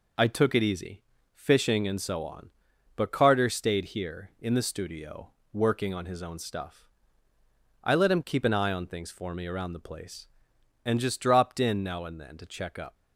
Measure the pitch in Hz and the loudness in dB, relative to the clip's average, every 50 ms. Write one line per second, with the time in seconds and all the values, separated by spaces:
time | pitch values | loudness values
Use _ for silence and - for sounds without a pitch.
0 | _ _ _ - 117 117 - - 151 131 - 120 110 107 98 85 - - 98 - | _ _ _ 2 2 2 4 2 2 4 4 2 2 2 0 -2 -6 -14 -14 -18
1 | _ _ _ _ _ _ _ _ - - 139 131 - - 113 107 104 98 98 95 | _ _ _ _ _ _ _ _ 2 4 4 4 6 2 2 2 0 0 -4 -4
2 | - - 95 82 78 73 - - - - _ _ _ _ _ _ _ _ _ - | -4 -4 -4 -4 -4 -8 -10 -14 -18 -20 _ _ _ _ _ _ _ _ _ -4
3 | 107 - - - 143 139 139 127 123 117 - - - 113 104 98 90 - - 110 | -4 -4 4 6 8 8 8 6 4 0 0 -2 0 2 0 2 0 -2 -6 -6
4 | 92 82 80 90 101 - _ _ - 117 120 123 117 - - - 95 80 82 78 | -6 -6 -8 -12 -16 -20 _ _ -2 0 0 0 0 -2 -4 -6 -6 -6 -8 -10
5 | 76 73 - - 85 - _ _ _ _ - 104 110 110 107 - 104 98 92 90 | -12 -12 -14 -16 -16 -18 _ _ _ _ -2 2 2 2 2 0 -2 -4 -4 -6
6 | 85 90 92 85 90 71 82 85 - - - 82 69 71 _ - - _ _ _ | -6 -8 -8 -8 -8 -10 -10 -10 -12 -8 -8 -8 -8 -10 _ -20 -20 _ _ _
7 | _ _ _ _ _ _ _ _ _ _ _ _ _ _ _ _ - - 135 165 | _ _ _ _ _ _ _ _ _ _ _ _ _ _ _ _ 0 2 2 4
8 | 190 190 185 175 - - - 135 - 117 107 101 101 101 95 90 87 - - 85 | 4 4 2 0 0 -2 -2 0 2 2 2 2 2 0 0 -2 -4 -6 -8 -10
9 | 85 - - - 98 90 85 90 90 87 90 92 92 87 85 82 _ - 78 78 | -10 -10 -12 -10 -8 -8 -6 -6 -6 -6 -6 -6 -6 -6 -8 -10 _ -14 -14 -14
10 | 87 92 - - - _ _ _ _ _ _ _ _ _ _ _ _ 123 117 120 | -14 -16 -16 -18 -20 _ _ _ _ _ _ _ _ _ _ _ _ 0 0 2
11 | 123 127 - - - 127 123 127 123 - - - 127 117 104 101 98 92 90 87 | 0 -2 -4 0 4 6 6 6 6 4 0 0 2 2 2 0 -2 -4 -6 -6
12 | 87 82 82 80 76 62 76 78 - - - - 95 85 _ - 78 65 _ _ | -8 -10 -10 -12 -14 -16 -16 -18 -16 -16 -10 -10 -10 -8 _ -12 -12 -12 _ _
13 | _ _ _ | _ _ _